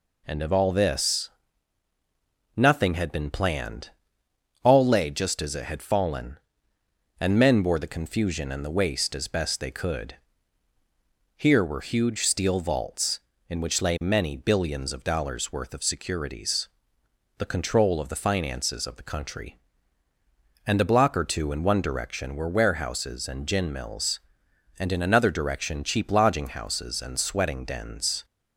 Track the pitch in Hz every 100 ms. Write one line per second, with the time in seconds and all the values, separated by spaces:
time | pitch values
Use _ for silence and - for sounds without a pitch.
0 | _ _ - 76 78 95 95 92 98 71
1 | - - - _ _ _ _ _ _ _
2 | _ _ _ _ _ - 135 147 92 85
3 | 82 80 71 - 95 78 57 55 - _
4 | _ _ _ _ _ _ 123 135 127 110
5 | 76 71 95 - 76 71 69 73 - 101
6 | 90 67 60 71 _ _ _ _ _ _
7 | _ _ 92 104 131 117 87 82 85 85
8 | 80 113 104 80 69 67 73 87 90 64
9 | - 67 - 82 78 - - - 92 67
10 | 55 - _ _ _ _ _ _ _ _
11 | _ _ _ _ 151 135 85 69 - 117
12 | 117 107 - - 95 92 85 67 52 -
13 | - - _ _ _ 85 82 - 87 85
14 | 87 107 82 69 - 104 85 69 67 67
15 | - 80 69 62 - 71 64 76 - -
16 | - 90 69 60 - - - _ _ _
17 | _ _ _ _ - 92 - 120 104 82
18 | 71 - 104 101 73 64 - 60 - -
19 | - 78 71 - - _ _ _ _ _
20 | _ _ _ _ _ _ - 101 95 120
21 | 135 90 78 - 76 73 90 101 76 65
22 | 60 - 65 71 82 98 110 78 65 62
23 | 67 60 - 67 71 98 85 67 57 52
24 | - - _ _ _ _ _ - 95 90
25 | 90 117 113 82 71 69 - 73 71 113
26 | - 104 110 78 69 - 53 - 60 62
27 | 62 64 - 98 90 67 64 64 55 57
28 | - - - _ _